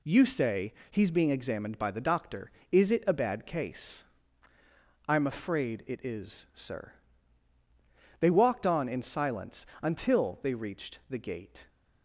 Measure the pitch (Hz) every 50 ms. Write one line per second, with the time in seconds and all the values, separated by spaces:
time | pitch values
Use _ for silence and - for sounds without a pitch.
0 | _ 151 170 247 269 - - 131 131 120 101 98 92 107 _ - - - - 202
1 | 208 180 165 175 165 147 143 131 120 127 113 107 104 107 107 - 107 104 95 110
2 | - - 101 95 - - - 98 95 - _ - _ _ - 185 202 190 233 226
3 | - - 170 139 123 104 98 110 - - - 170 131 85 - - - - - -
4 | - _ _ _ _ _ _ _ - _ _ _ _ _ _ _ _ _ _ _
5 | _ - 151 151 143 139 - - - - 170 151 135 117 113 101 - - 123 -
6 | - 127 113 107 92 98 - - - _ _ - - - 90 - - - - _
7 | _ _ _ _ _ _ _ _ _ _ _ _ _ _ _ _ _ _ _ _
8 | - - - _ 165 170 180 185 233 247 240 - - 185 170 151 131 123 123 127
9 | 120 - - 156 147 139 120 98 95 104 - - - - - - - 156 165 -
10 | - 254 262 208 131 95 90 - - 139 127 113 113 104 98 - - - - -
11 | _ _ 135 117 101 104 90 87 98 - _ - - _ _ _ _ _ _ _